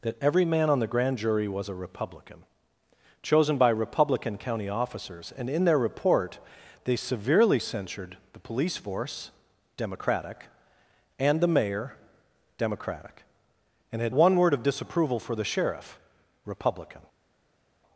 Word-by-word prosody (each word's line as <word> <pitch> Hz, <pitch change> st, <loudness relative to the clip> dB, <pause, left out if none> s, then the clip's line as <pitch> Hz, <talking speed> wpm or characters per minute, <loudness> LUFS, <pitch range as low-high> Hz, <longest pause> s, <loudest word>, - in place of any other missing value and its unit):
that 115 Hz, -1 st, -4 dB
every 175 Hz, +6 st, +4 dB
man 160 Hz, -2 st, +2 dB
on 145 Hz, -3 st, +4 dB
the 115 Hz, -, 0 dB
grand 125 Hz, +3 st, 0 dB
jury 110 Hz, -1 st, 0 dB
was 100 Hz, +1 st, -5 dB
a 100 Hz, -, -6 dB
Republican, 90 Hz, 0 st, -10 dB, 0.8 s
chosen 155 Hz, -1 st, +4 dB
by 125 Hz, -2 st, +7 dB
Republican 115 Hz, 0 st, +1 dB
county 115 Hz, -4 st, -4 dB
officers, 100 Hz, -6 st, -5 dB
and 125 Hz, -1 st, -5 dB
in 165 Hz, +6 st, +1 dB
their 160 Hz, -4 st, +5 dB
report 115 Hz, -3 st, +1 dB, 0.5 s
they 125 Hz, -, +2 dB
severely 130 Hz, -, +3 dB
censured 95 Hz, -4 st, -7 dB, 0.2 s
the -, -, -18 dB
police 140 Hz, +10 st, -2 dB
force 95 Hz, -2 st, -7 dB, 0.5 s
(Democratic), -, -, -4 dB, 0.7 s
and 145 Hz, +4 st, +3 dB
the 175 Hz, -, +5 dB
mayor 115 Hz, -6 st, 0 dB, 0.6 s
(Democratic), -, -, -5 dB, 0.7 s
and 115 Hz, -, -5 dB
had 115 Hz, +2 st, -2 dB
one 170 Hz, +7 st, +6 dB
word 180 Hz, -3 st, +5 dB
of 130 Hz, -, -2 dB
disapproval 140 Hz, -1 st, 0 dB
for 115 Hz, -, -5 dB
the 110 Hz, -, -2 dB
sheriff -, -, -3 dB, 0.5 s
(Republican). -, -, -5 dB
125 Hz, 135 wpm, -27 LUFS, 110-150 Hz, 0.8 s, by